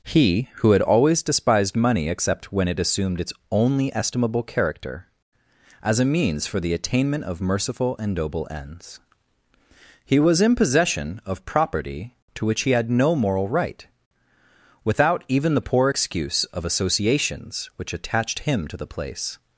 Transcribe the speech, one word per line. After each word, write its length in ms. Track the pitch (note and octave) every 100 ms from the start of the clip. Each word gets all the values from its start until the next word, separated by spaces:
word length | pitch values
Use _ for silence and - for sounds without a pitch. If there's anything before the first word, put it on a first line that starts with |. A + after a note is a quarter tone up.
He, 460 | - E3 A#2 F2+ B2+
who 160 | - A2
had 100 | F#2+
always 420 | - A2 D3 E3
despised 520 | - C#3+ - G#2+ G2
money 340 | A2+ A#2+ G#2+ D2+
except 420 | F2 - F2+ -
when 160 | G2 F2+
it 120 | F2
assumed 420 | F2 - F#2+ F2
its 120 | E2+ - _
only 420 | G2+ B2 C#3 C3+
estimable 500 | A2 G#2+ B2 A#2 A#2
character, 640 | A#2+ - E2+ - D2 C2+ - _ _ _ _ _ _ -
as 160 | G#2+ A2+
a 60 |
means 420 | C3 D#3+ B2 D2 -
for 120 | G2+
the 140 | E2+
attainment 500 | E2+ - B2+ C#3 D3
of 180 | - E2+
merciful 540 | F#2 G2 - A#2+ B2+ B2
and 140 | G#2
noble 340 | F2 D#2 E2 D2
ends 480 | D2+ C#2+ E2 - - _ _ _ _ _ _ _ _ - _
he 140 | _ C3+
was 220 | D#3+ E3
in 140 | A3
possession 680 | A#3+ G3 C#3 F3 - D2 G2+
of 200 | - F#2
property 680 | - D3+ D#3+ D#2+ C#2+ C#2+ A#2 _ _
to 100 | -
which 180 | A2 A2
he 80 | C3+
had 180 | A#2+ A#2
no 260 | B2 C#3
moral 320 | E3 G2+ F#2+ G2
right: 400 | D3+ - - - _ _ _ _ _ _ _ _ _
without 400 | A2 G#2+ D3+ F3 -
even 260 | C3 D#3+
the 80 | C#3
poor 280 | - B2+ C3+
excuse 580 | C3+ - F2 C#2+ -
of 200 | - F2+
associations 1040 | E2+ - F#2+ - G2+ C#3+ - - - - - -
which 160 | F#2
attached 460 | E2+ - A2+ A2 -
him 280 | - B2 D2
to 80 | -
the 100 | D2+
place. 520 | - C#2+ - - - _